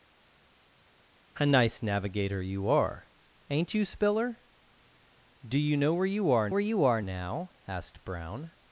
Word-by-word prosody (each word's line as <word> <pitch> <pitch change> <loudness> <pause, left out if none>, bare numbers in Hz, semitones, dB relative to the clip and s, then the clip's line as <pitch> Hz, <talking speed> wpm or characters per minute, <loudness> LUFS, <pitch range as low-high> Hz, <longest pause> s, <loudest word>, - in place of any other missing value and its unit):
"A 145 - +3
nice 125 -4 +4
navigator 100 -1 -1
you 95 +1 -4
are, - - +2 0.5
ain't 160 +8 0
you, 210 -1 +3
Spiller? 215 +4 0 1.1
Do 135 +5 +1
you 150 0 +2
know 145 +3 +3
where 185 +3 +1
you 195 -6 +1
are 110 -4 +4
where 200 +1 +1
you 210 -6 +1
are 120 -4 +4
now?" 95 - -6
asked 95 -2 -8
Brown. 95 - -9
135 Hz, 140 wpm, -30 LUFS, -, 1.1 s, nice